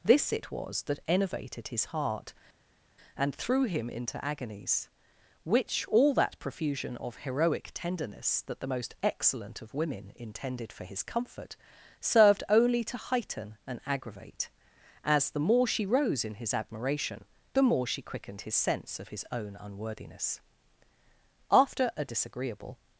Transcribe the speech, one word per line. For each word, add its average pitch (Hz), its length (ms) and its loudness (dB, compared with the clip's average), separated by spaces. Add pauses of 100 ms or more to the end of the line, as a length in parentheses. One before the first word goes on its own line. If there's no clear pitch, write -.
This 247 300 6
it - 180 -4
was - 320 -6
that 147 240 -2
enervated 165 600 -2
his - 180 -2
heart, 135 480 -4 (840)
and 139 180 0
threw 269 300 2
him 151 260 -2
into - 340 -6
agonies, 110 640 -4 (560)
which - 440 0
all 262 260 6
that 165 240 2
profusion 135 600 -4
of 123 180 -6
heroic 139 580 0
tenderness 160 720 -4
that - 140 -8
the 139 60 -4
most 131 360 -4
excellent 110 600 -2
of 113 120 -14
women 117 420 -4
intended 120 560 -6
for - 120 -10
his 90 180 -8
comfort - 540 -6 (440)
served 208 500 8
only 240 340 6
to - 140 -6
heighten 110 680 -4
and 123 200 -6
aggravate; - 640 -6 (540)
as 151 280 2
the - 80 -2
more 233 260 4
she - 180 -2
rose 208 400 2
in 107 120 -4
his 110 180 -4
admiration, 113 680 -4 (300)
the 269 100 6
more 135 240 4
she - 160 -6
quickened - 380 -8
his 107 120 -8
sense - 460 -2
of 104 80 -10
his - 240 -10
own 104 280 -6
unworthiness. 104 800 -8 (1120)
After 254 480 4
a 147 80 -2
disagreeable 117 720 -6 (220)